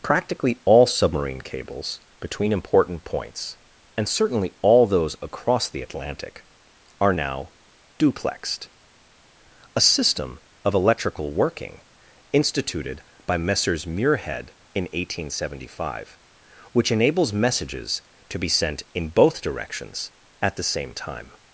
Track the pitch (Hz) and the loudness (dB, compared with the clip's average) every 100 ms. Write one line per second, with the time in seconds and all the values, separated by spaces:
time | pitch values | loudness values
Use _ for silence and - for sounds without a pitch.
0 | - 156 - - 135 - - 110 123 - | 2 0 0 -2 -2 0 6 8 8 4
1 | 90 78 69 65 62 65 62 64 - - | 0 0 -4 -6 -10 -10 -8 -10 -10 -14
2 | _ _ - - 104 101 - 98 87 85 | _ _ -12 -2 0 0 4 4 4 -2
3 | - 76 55 - - - _ _ _ - | -4 -6 -6 -12 -14 -16 _ _ _ -6
4 | 107 - 220 117 92 - 98 120 113 95 | -4 0 0 0 -2 2 6 8 8 4
5 | 78 - 76 - - 123 - - - 78 | 0 -4 -12 -6 0 0 0 -8 -8 -8
6 | 71 71 - - - _ _ _ _ _ | -8 -10 -12 -16 -20 _ _ _ _ _
7 | 101 87 69 67 71 _ _ _ _ _ | 2 2 -2 -6 -10 _ _ _ _ _
8 | 151 - - 65 - - - _ _ _ | 0 2 -6 -6 -10 -10 -12 _ _ _
9 | _ _ _ _ - - - - - - | _ _ _ _ -20 -20 -6 2 2 4
10 | 254 - 67 62 _ _ 101 92 98 117 | 0 -2 -6 -10 _ _ 0 4 4 2
11 | 98 - 73 78 156 - - - _ _ | -2 -4 -6 0 -2 -2 -14 -16 _ _
12 | - _ _ 139 147 - - 85 65 71 | -20 _ _ 2 2 -2 -4 -6 -6 -10
13 | - - - 87 85 98 - 82 85 85 | -14 -10 -2 -2 0 0 0 -2 -4 -2
14 | 131 143 - 62 64 _ _ 98 90 85 | 0 0 -4 -10 -12 _ _ -6 -4 -6
15 | 90 - 73 - 76 69 62 - 80 55 | -6 -8 -8 -6 -6 -8 -14 -8 -8 -8
16 | 53 - _ _ _ - - 123 - 110 | -14 -20 _ _ _ -20 -2 0 2 4
17 | 123 170 139 101 117 - 71 65 55 - | 4 2 0 0 0 -2 -6 -10 -8 -10
18 | _ _ _ 92 92 - 78 73 - - | _ _ _ -6 -2 0 -2 -4 -8 -6
19 | 82 92 151 - 80 65 53 - 50 - | 0 4 4 4 -8 -6 -8 -10 -10 -12
20 | - _ _ _ 98 - 87 78 67 - | -12 _ _ _ -4 -2 -6 -4 -6 -10
21 | - 64 60 - _ | -10 -12 -14 -20 _